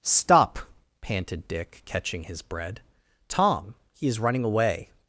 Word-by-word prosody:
"Stop!" - - +6 0.4
panted 95 -4 -6
Dick, 85 +1 -9
catching 85 -2 -5
his 85 -2 -11
bread. 85 +7 -9 0.5
"Tom, 105 +5 +2 0.2
he 145 - -3
is 115 -4 -2
running 120 +2 +1
away!" 110 +1 0
105 Hz, 130 wpm, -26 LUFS, 85-115 Hz, 0.5 s, Stop